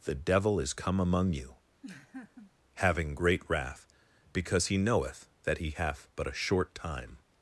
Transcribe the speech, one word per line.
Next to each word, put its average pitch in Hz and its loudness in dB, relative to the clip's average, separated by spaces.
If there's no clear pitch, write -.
The 80 -2
devil 98 4
is 65 -2
come 92 -2
among 90 4
you, 64 -8
having 82 0
great 87 2
wrath, 71 -4
because 90 0
he 98 2
knoweth 95 0
that 80 0
he 78 -4
hath 78 -4
but - -4
a 65 -6
short - 0
time.' 62 -8